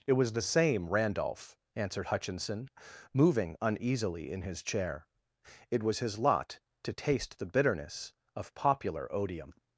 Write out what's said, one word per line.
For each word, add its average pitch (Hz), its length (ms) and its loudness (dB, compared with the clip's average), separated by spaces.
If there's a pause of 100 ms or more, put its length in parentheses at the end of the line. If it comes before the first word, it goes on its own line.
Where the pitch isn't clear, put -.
"It 139 60 6
was 127 200 4
the 113 80 0
same 123 480 2
Randolph," 95 640 0 (200)
answered 101 320 -4
Hutchinson, 104 640 -4 (440)
moving 127 480 4
uneasily 107 680 0
in 95 100 -4
his 90 220 -6
chair. 90 440 -4 (640)
"It 117 140 0
was 107 160 2
his 104 180 -2
lot 113 400 2 (280)
to 110 80 -4
taste - 460 -2
the 90 140 -8
bitterness 107 640 0 (200)
of - 220 -10
popular 82 580 0
odium." 90 400 -4 (240)